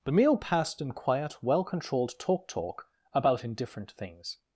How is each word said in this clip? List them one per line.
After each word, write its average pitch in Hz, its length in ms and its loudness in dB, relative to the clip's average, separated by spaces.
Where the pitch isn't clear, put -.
The 135 80 -2
meal 247 240 6
passed - 460 -2
in 135 120 -6
quiet, 139 500 -4
well 143 200 2
controlled 135 540 -4
talk - 300 -2
talk - 400 -8
about 135 300 2
indifferent 117 480 -8
things. 85 460 -12